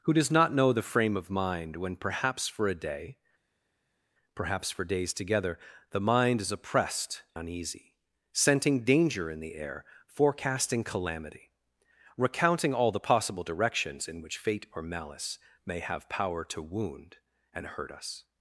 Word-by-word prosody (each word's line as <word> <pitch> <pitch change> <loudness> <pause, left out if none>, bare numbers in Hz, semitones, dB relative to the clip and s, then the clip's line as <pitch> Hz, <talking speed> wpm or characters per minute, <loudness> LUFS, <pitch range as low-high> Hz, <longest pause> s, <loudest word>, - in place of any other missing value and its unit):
Who 160 - +4
does 160 -2 +4
not 160 0 +7
know 130 -2 +6
the 115 - +1
frame 110 +1 +2
of 90 -2 -5
mind 90 -5 -2
when 90 +2 -5
perhaps 125 +8 -1
for 105 - -1
a 95 -4 -2
day, - - -8 1.1
perhaps - - -2
for - - -5
days 90 -3 -1
together, 95 -4 -1 0.3
the 100 - -2
mind 120 +3 +4
is 100 - -2
oppressed - - 0
uneasy, 85 0 -8 0.4
scenting 140 -3 +5
danger 130 - +4
in 80 -1 -8
the 80 0 -10
air, 75 -4 -9 0.2
forecasting 135 -4 +2
calamity, 80 -6 -6 0.7
recounting 155 +4 +3
all 120 -2 +4
the - - -3
possible 110 -6 +2
directions 80 -4 -1
in 85 +1 -10
which 80 - -7
fate 110 0 -3
or 80 - -7
malice 80 -4 -7 0.3
may - - -5
have - - -6
power 85 -5 -2
to 80 - -7
wound 95 +5 -7 0.4
and - - -8
hurt - - -8
us? - - -9
100 Hz, 155 wpm, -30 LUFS, 85-125 Hz, 1.1 s, not